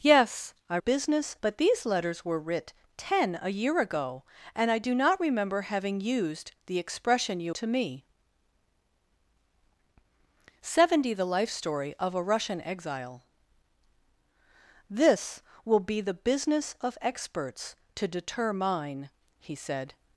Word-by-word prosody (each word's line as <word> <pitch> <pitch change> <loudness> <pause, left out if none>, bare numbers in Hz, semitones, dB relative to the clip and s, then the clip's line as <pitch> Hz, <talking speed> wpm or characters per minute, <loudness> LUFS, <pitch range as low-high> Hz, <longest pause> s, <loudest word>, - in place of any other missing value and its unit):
Yes," 285 -6 +7
I 175 - -1
business," 285 - +1
but 210 -1 -1
these 420 - +4
letters 175 -5 -1
were 165 -1 0
writ 165 +2 -5 0.2
ten 355 - +1
a 185 - -5
year 250 - +1
ago, 140 - -2 0.3
and 230 +1 +2
I 225 - +4
do 250 +3 -1
not 335 +9 +4
remember 205 - 0
having 200 0 -2
used 200 -9 -2
the 180 -1 -3
expression 240 +2 +1
you 170 -1 -5
to 230 - -4
me." 140 - -2 2.6
Seventy 330 -8 +5
THE 190 -3 -1
LIFE 185 +5 0
STORY 145 -3 -4
OF 185 0 -3
A 180 - 0
RUSSIAN 205 -3 0
EXILE" 135 -8 -8 1.6
This 295 +9 +4 0.2
will 215 -2 +5
be 215 +2 -2
the 195 -3 -3
business 280 - +1
of 245 -1 -4
experts 245 +1 -5 0.2
to 200 - -1
deter 215 +6 -3
mine," 150 -8 -3 0.3
he 155 - -11
said. 135 -1 -6
200 Hz, 130 wpm, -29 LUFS, 170-250 Hz, 2.6 s, Yes